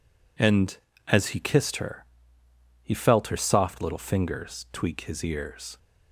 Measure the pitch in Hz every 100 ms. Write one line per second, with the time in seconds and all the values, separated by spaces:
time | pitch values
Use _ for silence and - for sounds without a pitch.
0 | _ _ _ - 110 104 95 - _ _
1 | - 107 - - - 147 - - - -
2 | _ _ _ _ _ _ _ _ - 113
3 | - 113 - 90 - 107 92 - 82 -
4 | - 98 85 - - - - - - -
5 | - 92 85 73 73 - - - _ _
6 | _